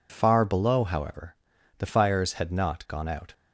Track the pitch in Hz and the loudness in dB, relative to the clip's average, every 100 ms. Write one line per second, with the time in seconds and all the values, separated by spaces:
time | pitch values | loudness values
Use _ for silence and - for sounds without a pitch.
0 | _ - 110 113 107 92 110 131 98 82 | _ 0 4 4 2 0 2 0 0 -4
1 | 71 - - _ _ _ _ _ 98 113 | -6 -10 -16 _ _ _ _ _ -2 2
2 | 101 98 95 - 85 90 90 - - 76 | 4 2 -2 -4 -4 0 -2 -4 -10 -8
3 | 80 76 - - _ | -6 -8 -10 -20 _